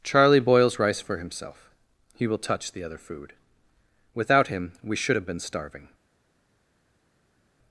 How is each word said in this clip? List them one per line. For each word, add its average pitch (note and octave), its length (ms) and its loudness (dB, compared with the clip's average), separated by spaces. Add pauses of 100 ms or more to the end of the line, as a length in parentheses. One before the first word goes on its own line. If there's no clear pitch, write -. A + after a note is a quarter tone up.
Charlie C#3 360 4
boils B2 400 4
rice G#2 200 0
for - 180 -8
himself. - 520 -14 (440)
He - 140 -6
will G#2+ 120 -4
touch - 320 -6
the F#2 120 -12
other D#2+ 140 -12
food. C#2+ 360 -16 (840)
Without C3+ 320 4
him F2+ 260 -6 (100)
we G#2+ 120 -6
should A#2 220 0
have F2+ 100 -4
been F2 140 -8
starving. D2+ 500 -12 (1800)